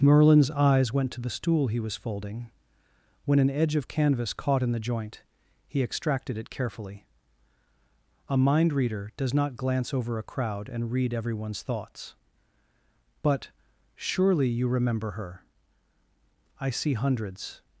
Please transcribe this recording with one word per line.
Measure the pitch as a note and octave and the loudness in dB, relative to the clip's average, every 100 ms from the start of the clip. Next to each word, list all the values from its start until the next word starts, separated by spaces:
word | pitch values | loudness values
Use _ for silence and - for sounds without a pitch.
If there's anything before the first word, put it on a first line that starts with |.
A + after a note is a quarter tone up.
Merlin's | C#3 D3 D3+ D3+ C3+ | 8 8 8 8 6
eyes | D3 C#3+ C3+ B2+ | 2 4 4 2
went | C3+ C3 | 0 -2
to | - | -4
the | A#2+ | -8
stool | - - E3 C3 | -4 -2 0 0
he | A#2 | -2
was | A2 | -4
folding. | - A#2 G2+ G2+ A2+ A#2 _ _ _ _ _ _ _ | -6 -6 -6 -8 -10 -12 _ _ _ _ _ _ _
When | - C#3+ | 2 4
an | C3+ | 4
edge | C#3 D#3 | 2 0
of | D3+ - | 0 -2
canvas | - D3 B2 A#2 | 0 2 2 -2
caught | - - C3+ | -4 0 2
in | B2 | 2
the | A#2 | -2
joint, | A2+ A#2 A2 - _ _ _ _ _ | -2 -4 -6 -14 _ _ _ _ _
he | C#3 | -4
extracted | A#2+ - D#3 C3+ - A2 | -2 -2 -2 -2 -4 -8
it | A2 | -8
carefully. | - B2 - G2 G2+ _ _ _ _ _ _ _ _ _ _ _ _ - | -6 -6 -6 -12 -12 _ _ _ _ _ _ _ _ _ _ _ _ -2
"A | |
mind | C3+ C3+ D3+ E3+ | 2 4 4 2
reader | C#3+ B2 G#2+ G2+ | 2 0 -2 -10
does | - C3+ | -6 -2
not | C#3 C#3+ | 0 0
glance | B2 B2+ B2+ B2 | -2 -2 -2 -2
over | C3 A#2 A2+ | -4 -2 -6
a | |
crowd | - - A#2 G#2 G#2 | -6 -4 -4 -4 -6
and | A#2+ A#2 | -6 -2
read | B2+ B2+ | -2 -2
everyone's | A#2 A2+ A2 G#2+ G#2 | -2 -4 -4 -6 -8
thoughts." | - A2+ G2+ - - _ _ _ _ _ _ _ _ _ _ _ | -6 -6 -6 -16 -18 _ _ _ _ _ _ _ _ _ _ _
"But | D3+ C#3 - _ _ _ _ | 0 0 -6 _ _ _ _
surely | _ - - F#3+ F3 B2+ | _ -6 0 2 4 2
you | A#2 B2 | 0 0
remember | B2+ B2 A2+ G#2+ | 2 2 0 -4
her!" | G2 F2+ F2+ _ _ _ _ _ _ _ _ _ _ _ _ | -8 -10 -12 _ _ _ _ _ _ _ _ _ _ _ _
"I | C3+ | -6
see | - D#3 | -2 -2
hundreds | A#2 C3+ B2 G#2 F#2 - - _ _ | 0 0 0 -4 -8 -16 -16 _ _